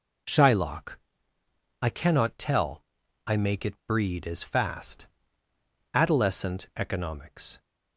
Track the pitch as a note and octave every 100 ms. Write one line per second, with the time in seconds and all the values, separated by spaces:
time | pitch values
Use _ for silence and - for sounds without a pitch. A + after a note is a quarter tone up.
0 | _ _ - - C#3 G#2 D#2 C#2+ - -
1 | _ _ _ _ _ _ _ _ A#2+ -
2 | F3 D3+ A2+ - - C3 D2+ - _ _
3 | _ _ - G#2+ G2+ G2+ - - - A2
4 | G2+ F2+ E2+ E2+ - C3 G#2 D2 - -
5 | - _ _ _ _ _ _ _ _ B2
6 | E3 D3 G#2 - F#2+ F#2 - - G2+ F2
7 | E2+ D2+ - - - - _ _ _